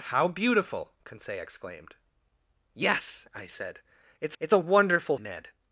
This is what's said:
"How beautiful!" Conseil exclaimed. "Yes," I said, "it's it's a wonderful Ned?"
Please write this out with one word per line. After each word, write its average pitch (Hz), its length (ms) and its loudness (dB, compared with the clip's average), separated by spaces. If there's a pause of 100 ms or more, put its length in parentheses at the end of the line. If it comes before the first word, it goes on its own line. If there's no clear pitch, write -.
"How 139 220 2
beautiful!" 185 640 0 (100)
Conseil 101 380 -10
exclaimed. 82 540 -14 (760)
"Yes," - 600 -2
I 101 140 -14
said, 92 320 -12 (400)
"it's 156 200 -2
it's 160 160 2
a 208 60 8
wonderful 175 600 4
Ned?" 95 300 -12 (220)